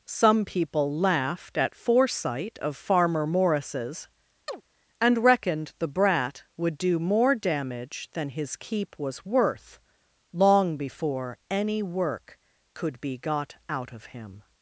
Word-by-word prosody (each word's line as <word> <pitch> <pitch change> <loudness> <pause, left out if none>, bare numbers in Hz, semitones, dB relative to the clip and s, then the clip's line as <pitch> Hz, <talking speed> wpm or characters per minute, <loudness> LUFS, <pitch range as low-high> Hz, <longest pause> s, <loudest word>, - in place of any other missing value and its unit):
Some 220 -1 +4
people 155 -6 -1
laughed 175 -2 0
at - - +1
foresight 235 - +1
of 150 0 -4
Farmer 170 -1 +2
Morris's, 150 -5 -1 0.9
and 240 +1 +6
reckoned 180 -12 +4
the 165 - -1
brat 150 -6 +1
would 170 -2 -2
do 180 0 +1
more 220 +11 +3
damage 140 - -4
than 155 -4 -4
his 140 0 -5
keep 210 -2 -6
was 140 +2 -6
worth 250 +6 0 0.5
long 195 -3 +5
before 135 -3 -5
any 210 +2 -1
work 175 - -4 0.3
could 155 -7 -5
be 135 -3 -6
got 145 +2 -4
out 130 -3 -5
of 115 -1 -15
him. 105 -4 -15
160 Hz, 125 wpm, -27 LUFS, 140-195 Hz, 0.9 s, and